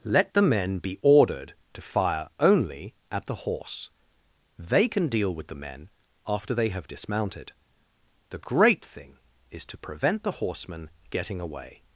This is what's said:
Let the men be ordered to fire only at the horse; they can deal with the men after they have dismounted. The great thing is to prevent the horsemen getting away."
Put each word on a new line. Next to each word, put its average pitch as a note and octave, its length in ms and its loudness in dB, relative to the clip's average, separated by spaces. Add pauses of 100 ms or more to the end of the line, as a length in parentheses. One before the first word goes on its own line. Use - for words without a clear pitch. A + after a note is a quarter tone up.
Let C3 300 2
the G3+ 80 6
men G2 380 2
be F#2 220 -6
ordered G#2+ 520 6 (200)
to - 80 -16
fire E2+ 480 -2 (100)
only A2 560 2 (160)
at G2+ 160 -4
the A#2 80 -6
horse; - 560 -8 (680)
they B2+ 300 2
can F#3 200 0
deal G#2 260 0
with D#2 140 -8
the D#2 80 -10
men C#2+ 340 -12 (380)
after G#2 280 -2
they A2+ 140 2
have F2+ 180 -6
dismounted. G#2 640 -6 (800)
The F2 80 -8
great F#3 440 2
thing C2+ 340 -20 (340)
is E2 160 -12
to - 100 -12
prevent C#3+ 460 -2
the - 80 -2
horsemen E2+ 580 -6 (220)
getting F#2 280 -4
away." C#2+ 440 -10 (120)